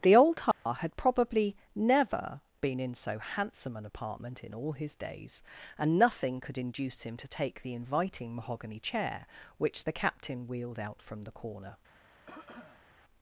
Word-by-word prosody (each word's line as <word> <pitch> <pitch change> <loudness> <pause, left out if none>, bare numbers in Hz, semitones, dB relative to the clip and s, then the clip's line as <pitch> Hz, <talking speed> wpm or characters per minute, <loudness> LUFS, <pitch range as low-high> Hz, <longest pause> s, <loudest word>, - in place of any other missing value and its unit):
The 190 +2 +11
old 300 +8 +11
tar - - +1
had - - -5
probably 235 -5 +3 0.2
never 245 - +3 0.2
been 135 -3 0
in 130 -1 -3
so 105 -2 0
handsome 135 - -3
an 110 -1 -9
apartment 115 +4 -8
in 105 - -12
all 125 +8 -4
his 150 0 -4
days, - - -7 0.3
and 155 +3 +4
nothing 135 - +5
could 130 +1 -9
induce 130 +1 -1
him 115 0 -6
to 135 +3 -6
take 135 -2 -3
the 125 -1 -7
inviting 120 -1 -2
mahogany 115 -2 -8
chair - - -2 0.3
which - - +1
the - - -1
Captain 125 -2 -2
wheeled 120 -1 -7
out 105 0 -7
from 105 0 -11
the 110 - -13
corner. 105 -5 -11
130 Hz, 160 wpm, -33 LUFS, 115-155 Hz, 0.3 s, The